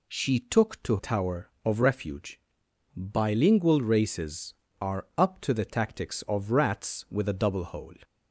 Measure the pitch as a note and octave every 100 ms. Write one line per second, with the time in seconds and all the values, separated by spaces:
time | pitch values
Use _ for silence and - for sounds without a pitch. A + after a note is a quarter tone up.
0 | _ - - B2 - A3 A3 - - G#2
1 | - A2 F#2 F2 - _ A2+ A2 C3 B2+
2 | D#2+ C#2+ - - _ _ _ _ _ -
3 | F#2+ A2 G#2+ G#2+ E3 A3 E3+ D3+ A2+ A2
4 | A2 - D#2 D2+ - _ _ _ G2 F#2+
5 | - - F#3 - - A2+ G2 - A2 -
6 | F2 - - G#2 G2+ B2+ C3 G2 - -
7 | - G2+ G2+ G2 G#2 F#2+ F2 - D2 -
8 | - _ _